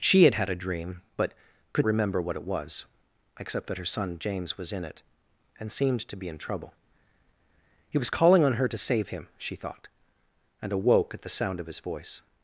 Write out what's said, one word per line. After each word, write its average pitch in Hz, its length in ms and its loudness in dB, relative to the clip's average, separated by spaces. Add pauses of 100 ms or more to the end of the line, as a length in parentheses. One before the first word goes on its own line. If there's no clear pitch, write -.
She 185 200 8
had 139 120 8
had 101 160 -2
a 95 60 -2
dream 90 460 -6 (160)
but 95 160 0 (400)
could 147 120 2
remember 104 360 2
what 85 140 -4
it 80 80 -8
was, 82 420 -2 (540)
except 101 280 -6
that 92 100 -4
her 90 80 -8
son 87 340 -2
James 95 380 -4
was 92 160 -6
in 92 100 -4
it, - 180 -12 (560)
and 110 140 -8
seemed 131 340 0
to 101 120 -12
be 92 100 -8
in 80 100 -8
trouble. - 380 -8 (1120)
He 151 100 -4
was 127 120 2
calling 175 340 6
on 135 100 4
her 120 140 0
to 107 100 -4
save 110 300 0
him, - 300 -10
she - 180 -8
thought, - 320 -12 (760)
and 101 120 -4
awoke 101 400 4
at 92 80 -12
the - 140 -6
sound 95 260 -2
of 80 60 -8
his - 120 -10
voice. 78 420 -8 (220)